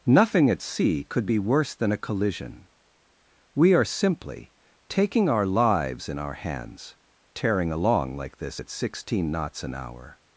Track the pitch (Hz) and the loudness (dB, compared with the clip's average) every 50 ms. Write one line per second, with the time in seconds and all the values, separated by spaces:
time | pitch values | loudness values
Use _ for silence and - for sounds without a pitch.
0 | _ 123 123 170 226 220 - 185 151 127 90 - - - - - 202 113 82 71 | _ 6 6 6 6 6 4 4 4 4 2 0 -4 -10 -4 0 0 0 0 0
1 | 71 _ - 127 107 92 113 107 98 104 127 151 147 - - _ 117 104 104 98 | -4 _ -4 -4 0 0 0 0 0 2 0 0 0 -2 -4 _ -2 -2 -2 -2
2 | - - 107 98 101 104 92 - - 60 - - 90 _ _ _ _ _ _ _ | -4 -6 -2 -2 -2 -2 -2 -4 -10 -12 -14 -16 -20 _ _ _ _ _ _ _
3 | _ _ _ _ _ _ _ _ _ _ _ 139 160 190 185 147 113 - - - | _ _ _ _ _ _ _ _ _ _ _ 4 6 6 6 6 4 2 0 0
4 | - 196 175 - - 71 60 - 57 _ _ _ _ _ _ _ _ _ - 196 | 0 0 0 -2 -6 -10 -10 -10 -14 _ _ _ _ _ _ _ _ _ 0 0
5 | 202 202 - 233 208 165 123 110 101 95 95 107 120 113 101 85 73 65 64 62 | 0 2 2 2 2 4 2 2 2 2 2 4 4 4 4 2 0 -2 -4 -6
6 | - - 71 71 73 71 - - - 90 71 64 58 57 58 - - - - _ | -8 -8 -6 -6 -6 -8 -8 -8 -6 -6 -6 -6 -8 -12 -14 -18 -18 -20 -20 _
7 | _ _ _ _ _ _ _ - - 117 107 95 87 82 78 82 87 110 120 92 | _ _ _ _ _ _ _ -2 0 0 2 2 0 0 0 0 2 2 2 2
8 | 67 65 67 69 67 67 - _ - 69 - - - - - - 127 113 - - | 0 -2 -6 -8 -8 -10 -10 _ -10 -10 -8 -10 -12 -12 -8 -6 -6 -6 -6 -10
9 | - - 123 98 85 76 78 82 78 71 - - - 67 64 65 65 60 60 62 | -6 -2 -2 0 0 0 -2 -2 -4 -6 -8 -8 -8 -8 -8 -8 -10 -12 -12 -14
10 | 62 69 71 _ _ _ _ | -16 -18 -20 _ _ _ _